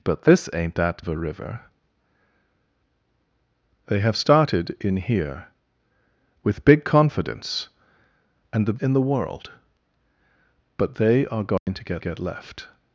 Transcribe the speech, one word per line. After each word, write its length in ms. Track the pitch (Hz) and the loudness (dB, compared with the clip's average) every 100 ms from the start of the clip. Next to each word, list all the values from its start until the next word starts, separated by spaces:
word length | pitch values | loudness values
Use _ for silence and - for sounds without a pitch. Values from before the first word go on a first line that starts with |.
But 200 | - 80 | -2 2
this 260 | - 180 - | 6 6 4
ain't 220 | 82 82 | -4 -4
that 280 | - 85 85 | 0 -2 -2
of 80 | - | -6
a 100 | 80 | -6
river. 480 | 80 - - 113 - _ _ _ _ _ _ _ _ _ _ _ _ _ _ _ _ _ _ _ _ _ - | -6 -8 -12 -12 -16 _ _ _ _ _ _ _ _ _ _ _ _ _ _ _ _ _ _ _ _ _ -2
They 120 | 101 | 0
have 180 | 110 - | 0 0
started 580 | - 151 151 90 85 - | 4 4 4 0 -2 -4
in 160 | 101 95 | -2 -2
here 500 | 92 107 76 71 - _ _ _ _ _ _ _ _ _ | 0 -2 -2 -8 -16 _ _ _ _ _ _ _ _ _
with 220 | 107 - | -4 2
big 180 | - 151 | 6 6
confidence, 880 | - 151 151 - 76 57 - - - _ _ _ _ _ _ _ _ | 6 2 2 0 -6 -8 -10 -12 -12 _ _ _ _ _ _ _ _
and 160 | 113 107 | -2 0
the 140 | |
in 180 | 110 135 | 0 0
the 80 | 135 | 0
world; 500 | 131 135 85 - - - _ _ _ _ _ _ _ _ _ _ _ - | 0 -2 -4 -8 -16 -20 _ _ _ _ _ _ _ _ _ _ _ -4
but 180 | 101 | -4
they 300 | 131 110 123 - | 0 2 2 0
are 160 | 113 | -4
going 300 | 98 95 - | -2 -4 -4
to 100 | 92 | -8
get 200 | - 85 | -8 -8
get 200 | 87 80 | -8 -8
left. 500 | 90 - - - - _ _ | -8 -10 -16 -20 -20 _ _